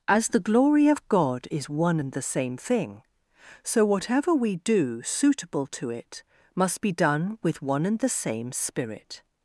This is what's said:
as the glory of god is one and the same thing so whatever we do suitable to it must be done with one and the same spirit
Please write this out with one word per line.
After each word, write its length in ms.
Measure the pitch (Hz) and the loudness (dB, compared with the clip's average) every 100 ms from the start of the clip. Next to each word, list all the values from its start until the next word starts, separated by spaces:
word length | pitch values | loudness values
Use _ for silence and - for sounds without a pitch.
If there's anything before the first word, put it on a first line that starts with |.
| - | 2
as 220 | 208 226 | 2 2
the 100 | 233 | 0
glory 480 | 196 226 285 294 294 | 2 4 4 6 4
of 200 | 285 _ | 2 _
god 400 | 202 139 123 - | 2 2 -2 -6
is 200 | 156 131 | -8 -4
one 300 | 147 170 160 | 0 2 2
and 160 | 135 | -2
the 100 | 135 | -6
same 340 | - 156 127 127 | -4 -4 -4 -6
thing 460 | - 240 123 101 _ _ _ _ - - | -2 -2 -2 -10 _ _ _ _ -20 -14
so 220 | - 233 214 | -2 2 2
whatever 480 | 196 - 254 320 | 2 0 0 2
we 240 | 320 226 180 | 2 2 -2
do 440 | - 214 131 117 | 2 2 2 -2
suitable 640 | - - 185 180 175 147 135 | -6 2 2 2 -2 -6 -6
to 220 | - 127 | -6 -8
it 340 | 117 - - _ _ _ | -8 -12 -20 _ _ _
must 280 | - 185 - | -2 -2 0
be 100 | 214 | -4
done 460 | 170 160 147 185 220 | 2 2 2 -2 -2
with 200 | 170 - | -4 -2
one 240 | 135 139 175 | -2 0 0
and 140 | 220 | 0
the 100 | 262 | -2
same 420 | - 151 113 120 | -2 -4 -6 -6
spirit 720 | - - - 117 104 _ - _ _ | -8 -6 -6 -8 -10 _ -20 _ _